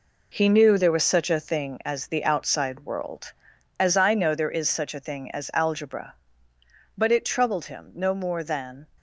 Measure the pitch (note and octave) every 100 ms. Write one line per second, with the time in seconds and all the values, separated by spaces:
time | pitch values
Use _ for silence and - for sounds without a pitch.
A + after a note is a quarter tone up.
0 | _ _ _ - G3+ G#3 A3 G3 F3+ D#3+
1 | - F3+ - D#3+ - D#3 C#3 C3 D3 C#3
2 | - D#3 - D3+ - D#3 C3+ B2+ D3 F#2+
3 | - D#2 - _ _ _ _ - F#3+ F#3
4 | F#3+ A3 E3 D3+ D#3 E3 D3+ - D3 C#3+
5 | - C#3 C3+ - - - D#3+ D#3 D3 B2
6 | - - _ _ _ _ _ _ _ -
7 | A3 A#3 - - B3 F#3+ - G#2+ E2 B2+
8 | F#3 G3 F3+ E3+ D#3 D3 B2+ C3 D3+ _